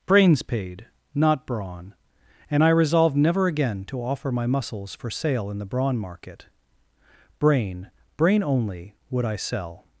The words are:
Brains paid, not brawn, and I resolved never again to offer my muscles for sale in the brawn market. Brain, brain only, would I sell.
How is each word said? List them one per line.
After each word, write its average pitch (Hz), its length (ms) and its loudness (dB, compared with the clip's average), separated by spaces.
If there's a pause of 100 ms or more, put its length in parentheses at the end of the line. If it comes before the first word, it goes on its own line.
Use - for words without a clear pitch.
Brains 190 360 6
paid, 95 440 -8 (300)
not 151 300 2
brawn, 95 480 -6 (560)
and 147 140 4
I 165 60 6
resolved 165 460 4
never 170 320 2
again 127 380 -2
to 127 160 -8
offer 131 300 -4
my 123 140 -2
muscles 120 480 -4
for - 160 -10
sale 117 400 -4
in 101 100 -6
the 101 60 -8
brawn 127 320 -2
market. 90 480 -10 (920)
Brain, 104 480 0 (300)
brain 196 260 2
only, 104 520 -2 (140)
would 123 160 -2
I 110 100 -2
sell. 87 500 -8 (160)